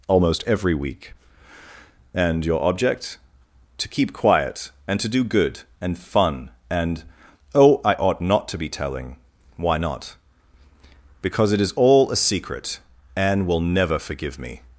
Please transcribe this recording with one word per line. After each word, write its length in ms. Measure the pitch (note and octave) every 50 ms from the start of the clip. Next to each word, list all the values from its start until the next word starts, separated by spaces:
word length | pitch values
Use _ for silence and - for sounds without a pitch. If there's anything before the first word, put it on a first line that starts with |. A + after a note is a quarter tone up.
| _
Almost 360 | - F#2+ F#2 F2+ E2 E2 - -
every 280 | - A2 F#2+ F#2+ F2+ E2
week."" 400 | C#2+ C#2 C#2 - - - - - _ _ _ _ _ - - - - - - - - - - _ _ _ _ -
And 320 | F2+ F2+ E2+ D#2+ E2 D#2
your 160 | E2 D#2+ -
object?"" 560 | - F2+ F2+ F#2 B2 B2+ C3 - - - - - _ _ _ _ _ _ _ _ _ _ _
To 100 | - -
keep 260 | - - - C3+ - -
quiet 580 | - - A2 F#2 D#2 C#2+ - - - - - _ _ _
and 120 | - G2 G2
to 100 | - A2
do 140 | A2+ C3 B2+
good 380 | G#2+ A2+ G#2 E2 C2+ - - - _ _ _
and 180 | F2+ F2+ F2
fun 520 | E2+ - - - G#2+ F#2+ E2 C#2+ B1+ B1 - - _ _ _
and 340 | F2+ F2 E2+ E2+ E2 C#2+ - - - _ - - _ _ _ _ -
Oh, 280 | C#3+ C#3 C#3+ C#3 - -
I 120 | G#2+ G2
ought 280 | - F#2 F#2+ E2 -
not 260 | F2 F2+ G2+ G#2+ - -
to 80 | - E2+
be 100 | E2 D2
telling!" 480 | - - D2+ C#2 C2+ C2 C2 B1+ C2 - _ _ _ _ _ - _
"Why 220 | - E2 E2+ E2 D#2+
not?"" 380 | E2 D#2 C2+ - - - - _ _ _ _ _ _ _ _ _ - _ _ _ - - - - _ - - _
Because 300 | - F#2+ - - A2 G2+
it 80 | G#2 G2+
is 120 | G2+ F2+
all 400 | - - B2 C3 C3+ C3+ C3+ -
a 40 | -
secret! 640 | - - - G#2 F2 - - C2+ - - - - - _ _ _ _ _ - -
Anne 300 | F#2+ F#2+ G2 G2 G2 F#2+
will 140 | F2 E2+ E2
never 380 | E2+ E2+ F2+ F#2 F#2 D#2+ D#2+ D2
forgive 400 | - - - C#2+ D#2+ C#2+ C2+ C#2
me." 240 | B1+ A#1+ A1+ - - - -